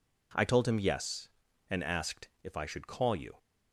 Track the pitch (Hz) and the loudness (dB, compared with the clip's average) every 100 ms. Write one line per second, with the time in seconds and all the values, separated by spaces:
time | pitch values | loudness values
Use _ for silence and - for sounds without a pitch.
0 | _ _ _ - 107 123 123 110 98 67 | _ _ _ 0 4 6 4 2 2 0
1 | - - - _ _ _ _ 95 73 87 | -4 -8 -12 _ _ _ _ -2 0 -2
2 | - - - _ - - 76 - - - | -4 -8 -14 _ -10 -6 -6 -8 -12 -2
3 | 123 98 57 - _ _ _ | 0 0 -6 -16 _ _ _